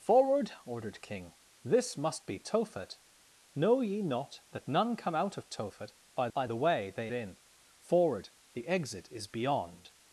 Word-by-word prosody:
"Forward!" 265 +1 +6
ordered 115 -4 -8
King. 90 -5 -10 0.3
"This 245 0 +3
must 155 +2 -2
be - - -6
Tophet. 215 0 -2 0.6
Know 245 +3 +5
ye 210 -3 0
not 190 - -3
that - - -11
none 235 +1 +3
come 180 -5 -3
out 195 +6 0
of - - -9
Tophet - - -8 0.2
by 130 -2 +1
by 135 - +1
the 115 -2 -3
way 115 - +3
they 115 +3 -6
in? 115 -8 -5 0.4
Forward! 170 -1 +3 0.2
The 120 - -8
exit 135 - -2
is 105 -3 -8
beyond!" 105 -7 -2
140 Hz, 160 wpm, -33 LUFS, -, 0.6 s, Forward